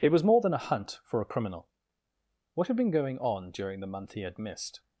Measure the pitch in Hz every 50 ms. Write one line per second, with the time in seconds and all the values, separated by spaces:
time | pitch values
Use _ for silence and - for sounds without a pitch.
0 | - 147 160 170 156 208 226 240 226 190 160 131 - - 147 113 101 - - -
1 | _ _ - 117 104 - - 127 113 98 90 82 - _ _ _ _ _ _ _
2 | _ _ _ _ _ _ _ _ _ _ _ 156 180 - 247 226 254 214 160 156
3 | 139 135 131 - 131 123 104 95 92 90 87 - 98 95 95 98 95 95 98 98
4 | 98 101 - 110 98 90 90 - 107 104 87 - - - - - _ _ _ _